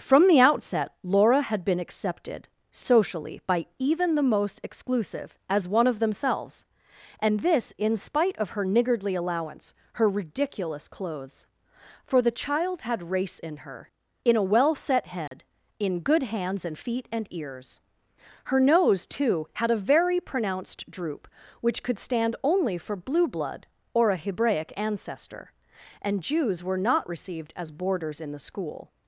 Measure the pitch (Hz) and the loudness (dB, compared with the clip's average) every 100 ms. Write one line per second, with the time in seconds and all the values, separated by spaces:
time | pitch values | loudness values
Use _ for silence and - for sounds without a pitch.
0 | - 269 370 302 254 - - 175 139 _ | 6 6 8 8 6 4 -2 -2 -4 _
1 | 180 196 214 269 262 214 175 180 - - | 0 4 6 4 2 -2 0 -2 -4 -4
2 | 190 - - - - _ _ - - 240 | -6 -6 -10 -12 -14 _ _ -12 4 4
3 | 202 170 113 113 - 180 - _ 262 320 | 4 -4 -8 -8 0 0 -2 _ 0 2
4 | 359 302 269 208 202 - 202 - - 254 | 2 2 4 2 0 -4 -10 -10 -2 -2
5 | 208 160 - _ - 202 180 214 247 214 | 0 -6 -10 _ -2 -2 2 2 2 2
6 | 220 208 277 147 120 - - _ _ - | 0 0 0 -2 -4 -12 -12 _ _ -20
7 | - - 214 208 320 294 - - 214 220 | -20 -4 -2 0 2 2 0 -4 -2 -2
8 | - 294 370 - 202 214 190 214 240 233 | -2 -2 -2 -2 -6 -2 2 2 2 0
9 | 196 185 175 170 160 127 - - _ - | 0 -2 -2 -4 -6 -10 -14 -14 _ 0
10 | 214 196 165 254 277 - 170 151 - - | 0 2 -6 -2 -2 -2 -6 -6 -10 -8
11 | 185 151 135 - - _ _ _ - - | -8 -6 -10 -14 -18 _ _ _ -20 -20
12 | _ 262 233 233 - 294 370 370 220 226 | _ 4 4 0 -2 -2 -2 -4 -6 -6
13 | 170 185 190 - 160 151 147 127 - _ | -2 -2 -2 -6 -10 -10 -12 -14 -16 _
14 | _ _ - 233 190 220 285 311 - 254 | _ _ 2 2 4 4 4 0 0 0
15 | - 175 151 - _ _ _ _ 196 175 | 0 -8 -8 -12 _ _ _ _ -2 -2
16 | 160 311 240 214 185 190 175 156 - 240 | 2 0 2 -4 -4 -4 -6 -6 -6 -6
17 | - 226 208 170 143 131 127 - _ _ | -4 -8 -6 -8 -8 -10 -12 -14 _ _
18 | _ _ - - - 262 262 330 311 190 | _ _ -20 -18 0 4 6 6 6 2
19 | - - 277 170 156 - 226 226 196 302 | 0 -2 0 0 -2 -4 0 0 4 2
20 | 359 359 349 262 208 185 196 - - 175 | 4 -2 -2 -4 -2 -4 -6 -10 -12 -8
21 | 165 147 - _ - _ 233 - - 214 | -6 -6 -12 _ -20 _ -2 -2 -4 -4
22 | - 240 226 220 285 381 269 175 - 196 | -2 0 0 0 0 2 2 -2 -4 -8
23 | 262 320 330 165 143 131 _ _ _ 233 | -2 0 0 0 -6 -6 _ _ _ 2
24 | 226 185 196 180 233 165 160 - 214 208 | 2 2 -4 0 0 0 -4 -6 -4 -4
25 | - 131 - 107 - _ _ - - - | -6 -10 -10 -12 -16 _ _ -20 -20 -8
26 | 202 196 - 311 254 175 180 185 202 302 | -4 -2 0 0 0 0 -2 0 2 0
27 | - 170 - 165 156 - 160 151 185 185 | -2 -8 -6 -8 -8 -8 -8 -4 -2 -2
28 | 156 151 151 143 - - 165 - - _ | -2 -6 -8 -8 -8 -6 -6 -8 -14 _